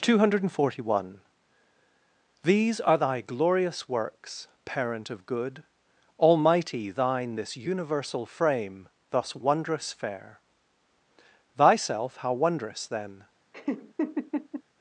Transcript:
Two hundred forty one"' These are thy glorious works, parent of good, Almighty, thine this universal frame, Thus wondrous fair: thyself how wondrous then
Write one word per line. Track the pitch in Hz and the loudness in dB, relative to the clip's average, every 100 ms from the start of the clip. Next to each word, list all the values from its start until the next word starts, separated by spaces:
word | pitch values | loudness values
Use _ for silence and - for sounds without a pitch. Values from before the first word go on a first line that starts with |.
Two | - 226 | 4 4
hundred | 214 202 185 | 4 2 -2
forty | - 139 - 113 | 0 -2 -2 -2
one"' | 104 92 98 _ _ _ _ _ _ _ _ _ _ _ _ | -2 -2 -16 _ _ _ _ _ _ _ _ _ _ _ _
These | 151 202 226 220 | 2 4 2 0
are | 196 160 | 2 4
thy | 143 127 | 2 -2
glorious | 107 123 165 185 180 - - | -6 0 2 2 0 -6 -4
works, | 120 107 _ - - - _ | -4 -4 _ -16 -16 -18 _
parent | - 143 120 113 107 | -8 -4 -4 -4 -8
of | 107 - | -12 -6
good, | 120 127 131 _ _ _ _ _ - | -4 -4 -10 _ _ _ _ _ 4
Almighty, | 160 165 156 175 165 127 101 | 6 8 6 4 0 -6 -6
thine | 92 127 127 123 | -2 0 0 -4
this | 110 104 123 | -6 -8 -8
universal | 120 185 151 151 131 127 | -6 -6 -4 -4 -4 -8
frame, | 113 - 165 131 98 95 92 _ _ | -8 0 2 2 -4 -10 -20 _ _
Thus | 131 - | -2 -2
wondrous | 127 123 156 160 156 - | -2 0 2 0 -4 -6
fair: | - 107 98 107 107 _ _ _ _ _ _ _ _ _ _ _ - | -8 -8 -8 -14 -20 _ _ _ _ _ _ _ _ _ _ _ 6
thyself | 151 214 - 107 127 - | 6 6 0 -6 -6 -6
how | 127 | -4
wondrous | 123 165 165 110 - - | 0 0 0 -6 -12 -8
then | 110 104 98 101 _ _ - - 247 - - 311 - 247 294 - 269 _ _ | -8 -10 -18 -20 _ _ -10 -6 -6 -10 -6 -4 -6 -6 -10 -8 -16 _ _